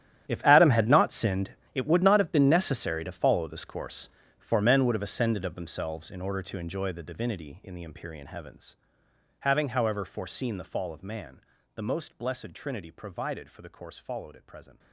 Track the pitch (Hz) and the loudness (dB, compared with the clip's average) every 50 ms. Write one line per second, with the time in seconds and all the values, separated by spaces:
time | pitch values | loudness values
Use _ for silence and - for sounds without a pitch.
0 | _ _ _ _ _ - 123 - - 151 143 156 175 151 117 113 107 110 135 170 | _ _ _ _ _ -4 -4 2 8 8 10 10 10 8 6 4 4 6 6 6
1 | 202 - - - - 101 95 95 98 - - _ _ _ _ 135 113 139 165 180 | 6 4 0 0 0 2 2 0 -2 -4 -8 _ _ _ _ -4 0 2 2 4
2 | 180 196 202 208 190 - - 151 139 135 156 180 185 - 131 - - 90 82 80 | 6 6 6 6 2 2 4 4 6 6 6 4 4 2 0 0 0 -2 -2 -2
3 | 82 90 87 - - 139 117 90 82 78 76 78 - - - 87 71 - - - | -4 -6 -4 0 2 2 2 2 0 -4 -6 -8 -8 -8 -8 -8 -8 -6 -6 -8
4 | - - _ _ _ _ _ _ - - 120 107 101 117 135 135 131 120 113 104 | -10 -10 _ _ _ _ _ _ -4 0 0 2 4 4 4 4 4 2 0 0
5 | 101 - - - 120 113 110 101 87 90 85 87 85 80 - - 87 80 80 80 | -2 -2 0 0 0 0 0 0 -2 -6 -6 -6 -8 -6 -4 -4 -4 -4 -6 -8
6 | 78 - 92 90 90 98 98 98 92 - - 92 85 85 92 98 98 95 87 85 | -10 -10 -8 -6 -4 -4 -4 -4 -6 -6 -6 -6 -6 -4 -4 -2 -2 -2 -4 -6
7 | 80 90 82 80 117 123 107 85 80 71 73 92 - 98 90 87 85 80 76 - | -10 -10 -6 -4 -4 -4 -4 -4 -8 -12 -14 -14 -14 -12 -10 -10 -10 -12 -12 -12
8 | - 85 80 73 71 71 - 87 78 69 53 - - - - _ _ _ _ _ | -12 -12 -10 -12 -12 -10 -12 -12 -12 -12 -16 -16 -16 -16 -18 _ _ _ _ _
9 | _ _ _ _ _ _ _ _ - 139 139 147 151 131 113 127 117 110 104 104 | _ _ _ _ _ _ _ _ 0 0 2 2 0 0 0 0 0 0 0 -2
10 | 95 - - 107 92 90 - - 139 123 107 92 82 - - 107 95 87 80 73 | -6 -6 -6 -8 -6 -4 -4 -4 -2 -2 -4 -6 -8 -6 -6 -6 -6 -6 -8 -10
11 | 85 98 110 107 85 65 67 - _ _ _ _ _ _ _ - 104 110 139 170 | -10 -10 -8 -8 -10 -12 -18 -20 _ _ _ _ _ _ _ -6 -4 -4 -4 -4
12 | - - _ _ 117 127 127 - - 95 82 - - 143 131 107 85 82 - - | -6 -10 _ _ -4 -4 -4 -4 -8 -10 -14 -10 -8 -6 -6 -6 -8 -10 -16 -14
13 | - 101 87 - 127 147 139 92 71 - - - - 85 - - 87 82 - - | -14 -12 -8 -6 -6 -6 -6 -8 -10 -14 -18 -18 -18 -18 -14 -14 -14 -12 -12 -14
14 | - - 123 113 85 78 73 65 _ - - 78 - 76 58 _ _ _ | -10 -8 -8 -8 -8 -10 -16 -20 _ -18 -18 -18 -18 -18 -20 _ _ _